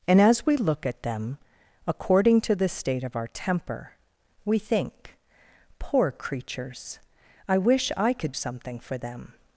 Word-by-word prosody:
And 185 +2 +8
as 230 +3 +6
we 300 -2 +4
look 155 - -1
at 125 - -4
them, 115 +3 -5 0.5
according 195 +7 +5
to 215 - +1
the 190 -1 +1
state 130 -5 -3
of 130 -2 -7
our 115 0 -3
temper, 180 +7 -4 0.5
we 215 +1 +2
think: 215 +1 -3 0.6
Poor 255 - +2
creatures, 125 -1 -8 0.5
I 190 - +4
wish 255 +6 +3
I 225 +5 +2
could 155 - -6
something 125 -2 -7
for 130 - -7
them! 120 0 -11
170 Hz, 150 wpm, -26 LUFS, -, 0.6 s, And